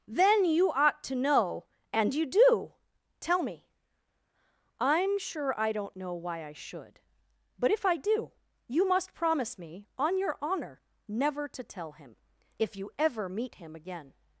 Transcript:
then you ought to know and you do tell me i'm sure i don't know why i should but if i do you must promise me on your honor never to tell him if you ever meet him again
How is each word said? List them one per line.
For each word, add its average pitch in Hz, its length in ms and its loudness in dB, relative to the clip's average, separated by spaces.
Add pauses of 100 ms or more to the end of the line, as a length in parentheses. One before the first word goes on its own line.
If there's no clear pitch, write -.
then 381 380 4
you 339 260 4
ought 285 340 2
to 269 100 -4
know 240 500 2 (280)
and 220 200 2
you 302 120 0
do 262 480 4 (460)
tell 359 240 0
me 185 260 -8 (1080)
i'm 359 400 2
sure 294 400 -4
i 220 120 0
don't 208 240 -6
know 185 180 -6
why 170 320 -6
i 151 80 -12
should 135 480 -14 (580)
but 247 120 2
if 427 140 0
i 349 120 4
do 269 340 0 (360)
you 320 200 2
must 370 260 0
promise 330 460 -2
me 175 280 -12 (100)
on 339 200 0
your 381 240 -4
honor 277 400 -6 (260)
never 277 420 -2
to - 140 -12
tell 165 280 -10
him 135 260 -20 (400)
if - 180 -2
you 196 220 -8
ever 233 320 0
meet 214 260 -6
him 156 200 -14
again 160 380 -10 (260)